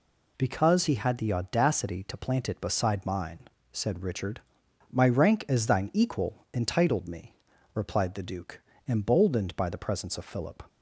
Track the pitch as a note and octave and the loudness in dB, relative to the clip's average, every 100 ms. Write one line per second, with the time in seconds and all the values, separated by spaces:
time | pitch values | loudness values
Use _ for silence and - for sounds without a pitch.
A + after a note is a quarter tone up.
0 | _ _ _ - C3 - D#3+ F3+ - A#2+ | _ _ _ -4 -4 4 4 4 2 0
1 | B2+ B2 A2 F2+ F#2+ A#2 C#3 - G2 F2+ | 0 0 0 -2 0 2 2 2 -4 -6
2 | G2 - - C3 B2+ F2+ A2+ - A2 G#2 | -8 -10 -2 -2 -2 -4 -4 0 0 0
3 | G2 F#2+ E2 E2 - _ _ - A2 F2 | -2 -4 -4 -10 -20 _ _ -6 -6 -4
4 | F#2 - G2 A2+ _ _ _ _ _ B2+ | -6 -4 -6 -8 _ _ _ _ _ 2
5 | B2+ B2 F3+ A3 - B2+ A2 G2 G2+ G3+ | 4 6 4 4 0 0 2 2 2 0
6 | A#3 - F2 - _ B2+ A2+ - F3 G#2 | 0 0 -4 -6 _ -4 -2 2 2 0
7 | E2+ E2+ - _ _ _ _ - G2+ G#2 | -4 -12 -14 _ _ _ _ -6 -2 0
8 | F#2 G2 F#2+ F2+ - - _ _ - A2+ | 0 -2 -8 -10 -10 -18 _ _ -2 -2
9 | G2+ C3+ G#3 B2 F#2+ - F2+ F2+ - G2 | 4 4 4 2 -2 -2 -2 -2 -4 -4
10 | F2+ - - - E2 - - _ | -4 -10 -8 -10 -10 -12 -20 _